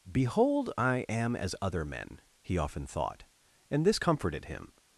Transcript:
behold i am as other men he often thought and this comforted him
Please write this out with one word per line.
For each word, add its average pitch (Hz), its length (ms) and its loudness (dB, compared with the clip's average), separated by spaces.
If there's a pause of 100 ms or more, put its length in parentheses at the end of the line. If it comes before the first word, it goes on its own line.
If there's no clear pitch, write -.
behold 233 680 2
i 127 320 2
am 117 260 0
as - 260 -4
other 90 240 -2
men 64 360 -10 (200)
he - 160 -2
often 73 300 -2
thought - 380 -4 (440)
and 147 160 2
this 214 140 4
comforted 104 500 0
him - 260 -10 (240)